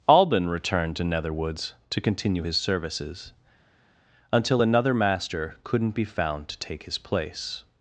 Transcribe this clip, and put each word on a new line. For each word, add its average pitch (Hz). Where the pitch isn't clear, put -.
Alban 143
returned 85
to 87
Netherwoods 80
to -
continue 95
his 82
services, 80
until 120
another 120
master 95
couldn't 113
be 107
found 76
to -
take -
his -
place. -